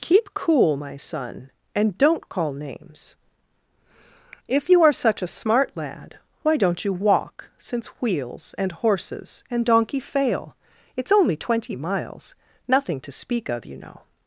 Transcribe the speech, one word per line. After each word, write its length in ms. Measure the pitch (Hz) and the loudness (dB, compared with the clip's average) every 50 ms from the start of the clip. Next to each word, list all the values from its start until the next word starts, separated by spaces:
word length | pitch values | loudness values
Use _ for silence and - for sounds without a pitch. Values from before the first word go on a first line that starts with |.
"Keep 320 | - - 330 440 440 - _ | 2 6 4 4 4 2 _
cool, 440 | - - - 320 277 202 160 147 | -4 0 2 4 4 4 4 2
my 200 | 139 147 143 143 | -2 -6 -10 -10
son, 560 | 139 - - - 147 127 117 - - 127 135 _ _ _ _ _ | -10 -8 -6 -6 -6 -6 -6 -10 -12 -16 -18 _ _ _ _ _
and 220 | 208 214 214 180 - | 0 0 0 2 4
don't 300 | 269 311 330 277 - _ | 4 4 4 2 -4 _
call 240 | - 196 165 151 135 | -4 -2 -2 -2 -4
names. 640 | 139 151 139 - - - - 147 - - - - _ _ _ _ _ _ _ _ _ _ _ _ _ _ _ _ _ _ _ _ _ _ _ - _ _ - | -6 -8 -10 -10 -12 -14 -18 -18 -18 -18 -18 -20 _ _ _ _ _ _ _ _ _ _ _ _ _ _ _ _ _ _ _ _ _ _ _ -20 _ _ -2
If 220 | 254 285 - - | -2 0 4 4
you 120 | 359 349 | 6 8
are 100 | 330 302 | 8 6
such 300 | 277 - - 233 208 - | 4 4 0 0 0 0
a 60 | 185 175 | -6 -8
smart 480 | - - - 214 220 254 277 - _ | -8 -6 -2 0 2 2 0 0 _
lad, 420 | 165 151 135 - 135 143 156 - - _ _ _ _ | -8 -8 -8 -8 -12 -16 -18 -20 -20 _ _ _ _
why 140 | _ 311 311 | _ 0 2
don't 280 | 247 208 175 175 - - | 4 2 2 0 0 -2
you 100 | 202 190 | -4 -2
walk, 560 | 175 196 208 190 156 - - _ - - _ _ _ | 0 4 4 4 4 2 -4 _ -20 -20 _ _ _
since 300 | - - - 240 - - - _ | -10 -6 -6 -6 -6 -8 -8 _
wheels 540 | 247 233 185 147 127 120 - 160 - - - - | -2 0 0 0 -2 -6 -10 -12 -14 -14 -6 -4
and 140 | 196 185 | -4 -4
horses 720 | 165 - - 226 202 180 - - - - - - - - _ _ | -4 0 2 2 2 2 -2 -8 -8 -10 -8 -12 -12 -14 _ _
and 160 | 240 240 233 | -4 -2 2
donkey 340 | 233 226 226 226 - - 269 | 4 4 4 2 0 -4 -6
fail. 560 | - - - 277 277 254 185 - - 156 - _ _ _ _ _ _ _ _ | -6 -4 -2 0 0 0 -2 -2 -6 -10 -18 _ _ _ _ _ _ _ _
It's 160 | - 247 - | -8 0 2
only 240 | 403 427 359 226 160 | 4 4 4 4 0
twenty 400 | 151 - - 226 226 - - 185 | -2 -2 -2 -2 -2 -2 -6 -8
miles, 580 | 123 143 170 202 180 120 - - - - - - _ _ _ _ _ _ | -6 -4 -4 -2 -4 -4 -6 -10 -14 -16 -18 -18 _ _ _ _ _ _
nothing 340 | - 254 269 - - 160 131 | 0 0 2 2 0 -6 -6
to 100 | - - | -6 -8
speak 380 | - - - - 240 233 226 - | -10 -10 -4 -4 -4 -4 -2 -4
of, 160 | 120 120 - | -6 -6 -8
you 100 | - 135 | -12 -14
know." 260 | 135 - 98 - - _ _ _ _ _ | -14 -14 -16 -18 -20 _ _ _ _ _